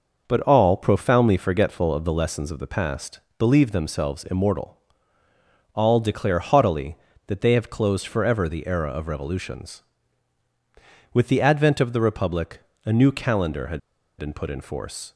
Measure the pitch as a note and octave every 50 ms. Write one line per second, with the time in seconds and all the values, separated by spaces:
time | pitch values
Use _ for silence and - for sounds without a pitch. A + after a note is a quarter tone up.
0 | _ _ _ _ _ _ B2 A2+ - - C#3+ B2+ G2+ F2 F#2 - - - G2+ -
1 | - - B2+ B2 A#2+ A2+ F#2+ F2 - F#2+ F2+ F#2+ G2+ - - - F2+ E2 D2 D2+
2 | E2 E2+ D#2+ E2 D#2+ D#2 - - D2 D2 D#2 C2 C2+ - - A2 F2+ D2+ C#2+ -
3 | - - - _ _ _ _ _ A2+ A#2 C3+ D3 C#3+ A2+ G#2 F2+ D#2 C#2+ - -
4 | D#2 C#2+ C#2 - - - F2+ F#2 G2 G#2 F#2+ - - - _ _ _ _ _ _
5 | _ _ _ _ _ _ _ _ _ _ _ _ _ _ _ G#2+ A2 A2+ A#2 A#2
6 | A2+ G#2+ G2+ - - G#2 F2+ E2+ - - - C#3+ B2 G2 D#2+ D2 C2+ D2 D#2 _
7 | _ _ _ _ _ - G#2 F#2+ - A#2+ A#2+ A#2+ A2+ - - - A2 G2+ G2 F#2
8 | - - - A#2 - A#2 A#2+ A2 F2+ D#2 D#2+ D#2+ - F2+ F2+ F2 D#2 C#2+ B1+ D#2+
9 | D#2 E2 D#2 C#2 C#2+ C#2+ F2+ F#2 - - - - - - - - _ _ _ _
10 | _ _ _ _ _ _ _ _ _ _ _ _ _ _ _ _ _ - - _
11 | _ _ _ B2 A#2+ - C#3 - A2+ C#3 D3+ C#3+ D3 D#3 C3+ - C3+ A#2+ A#2+ A#2+
12 | A2+ A2 G#2 - G2 F2 E2+ E2+ E2 _ - - _ _ _ _ _ A2 A2 A2+
13 | C3 C#3 C3+ - - C#3 A2+ G2+ F2+ D#2+ C#2+ C#2+ B1+ C#2 E2 D2+ _ _ _ _
14 | _ _ _ - C#2 D2+ D2+ - E2 D2 C#2+ C2+ - - - B1+ G1+ - - -
15 | - - _